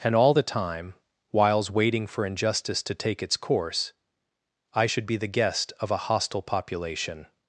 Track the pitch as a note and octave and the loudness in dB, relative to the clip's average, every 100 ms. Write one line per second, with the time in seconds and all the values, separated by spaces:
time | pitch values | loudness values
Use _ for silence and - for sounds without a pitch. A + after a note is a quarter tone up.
0 | A#2 A2+ C3 D3 - A#2 F2+ E2 F2+ - | 4 6 6 6 2 -2 -2 -6 -10 -16
1 | _ _ _ G#2 G#2 G#2+ G2 G#2 A2+ A2+ | _ _ _ 4 4 4 2 2 2 0
2 | G#2+ - G2 F#2+ A2 G#2 - F#2+ - G2+ | -4 -4 -4 0 -2 -2 -4 -6 -4 -4
3 | A#2 G2+ F#2 - - A#2+ E2 - - _ | -4 -4 -4 -6 0 -2 0 -6 -8 _
4 | _ _ _ _ _ _ _ A2 A2+ - | _ _ _ _ _ _ _ 0 0 0
5 | G#2+ A2 G#2+ G#2+ G#2+ - - - G2+ G2 | -2 -4 0 2 2 0 -6 -6 -2 -2
6 | - G#2+ - G2+ - G2 - F2 E2+ D#2 | 0 0 0 -6 -2 -4 -2 -6 -6 -6
7 | - D#2+ D2+ _ | -8 -10 -16 _